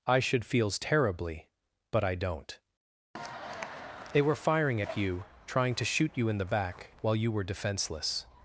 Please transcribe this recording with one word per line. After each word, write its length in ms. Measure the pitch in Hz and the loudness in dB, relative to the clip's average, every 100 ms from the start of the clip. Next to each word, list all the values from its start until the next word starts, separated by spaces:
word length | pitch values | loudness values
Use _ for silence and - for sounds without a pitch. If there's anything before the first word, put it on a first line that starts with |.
| - | 4
I 120 | 131 | 4
should 240 | - 127 | 4 0
feels 360 | - 123 107 - | 2 2 2 0
terribly, 720 | - 151 117 87 85 78 - _ _ _ _ | 2 4 4 0 -4 -6 -12 _ _ _ _
but 120 | 113 | 0
I 120 | 98 92 | 2 0
don't. 420 | 92 78 - - _ _ _ _ _ - - - - - - - - - - | -2 -4 -10 -18 _ _ _ _ _ -14 -12 -12 -12 -8 -10 -10 -14 -14 0
They 80 | 147 | 2
were 140 | 143 143 | 4 2
firing 460 | - 156 147 113 | 2 2 2 0
at 160 | 104 - | -2 0
you, 280 | 98 90 - - - | 0 -2 -6 -18 -4
trying 300 | 131 127 120 | 0 0 0
to 80 | |
shoot 280 | 117 - 156 | -2 0 0
you 160 | - 113 | 2 0
in 80 | 104 | 0
the 80 | 92 | 0
back 460 | 110 92 - - - | 0 0 -6 -16 -4
while 160 | 110 110 | 0 2
you 160 | 113 | 0
were 120 | 107 | 0
defenseless. 800 | 95 95 104 98 - 78 - - - - | -2 -2 -2 -2 -4 -4 -4 -6 -10 -20